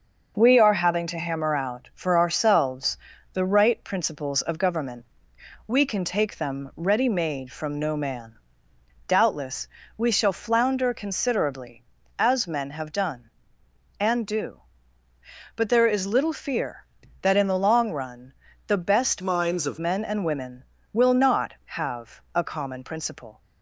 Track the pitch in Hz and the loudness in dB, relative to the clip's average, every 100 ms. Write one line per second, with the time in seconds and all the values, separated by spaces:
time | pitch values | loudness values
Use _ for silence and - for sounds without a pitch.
0 | _ _ _ - 240 254 214 190 175 170 | _ _ _ 4 6 8 6 4 2 0
1 | 170 170 170 165 156 147 135 123 - - | -4 -6 -4 -2 0 0 -2 -8 -14 -6
2 | 185 175 170 - 226 185 135 131 - - | 0 2 2 2 4 4 4 -2 -6 -8
3 | - - _ 185 185 208 220 233 - 190 | -16 -20 _ -4 2 4 4 2 -4 -6
4 | - 151 143 139 - 160 185 170 135 120 | -6 -6 -4 -4 -4 0 0 0 -6 -10
5 | - _ _ _ - - - 254 277 202 | -16 _ _ _ -20 -20 -2 0 0 -2
6 | 175 202 214 - 147 139 135 - 170 214 | -2 -2 -2 -2 -4 -4 -8 -4 0 2
7 | 262 185 165 139 127 - 147 147 151 151 | 2 0 -2 -4 -8 -8 -6 -2 -2 -2
8 | 143 123 113 113 _ _ _ _ _ _ | -4 -6 -10 -20 _ _ _ _ _ _
9 | - 185 220 151 131 - - - - - | 0 4 4 0 -8 -10 -14 -18 -20 -2
10 | 233 - 208 - - 226 254 262 247 240 | 0 2 0 0 0 2 2 0 -2 -2
11 | 202 185 247 226 151 131 123 117 _ _ | -6 -4 -2 0 0 -4 -14 -18 _ _
12 | _ - 220 262 180 151 139 151 156 202 | _ -2 0 0 -2 -4 -4 -6 -6 -2
13 | 185 131 - _ _ _ _ _ _ _ | -4 -4 -14 _ _ _ _ _ _ _
14 | 208 240 214 214 147 80 _ _ _ _ | 0 0 -2 -4 -6 -10 _ _ _ _
15 | _ _ - - - - 220 233 233 208 | _ _ -20 -20 -18 -4 2 4 4 2
16 | 190 226 320 294 - 247 135 - _ _ | 2 2 0 -4 -4 -2 -2 -8 _ _
17 | - - 190 196 196 185 196 240 233 151 | -20 -2 2 2 2 2 4 4 2 -4
18 | 131 123 127 _ - _ - 202 175 208 | -6 -10 -18 _ -20 _ -2 -2 2 2
19 | 254 - 185 175 170 175 143 117 170 196 | 2 -2 0 0 0 0 -2 -2 -2 -2
20 | 214 214 170 143 127 123 - _ _ 220 | -2 -2 -2 -2 -6 -12 -20 _ _ 2
21 | 254 254 262 165 120 - - - 147 123 | 4 4 4 2 -2 -10 -14 -6 -4 -6
22 | 117 - _ - - - 139 131 131 160 | -12 -20 _ -4 -2 -6 -6 -8 -8 -8
23 | - - 117 - _ _ | -8 -12 -16 -20 _ _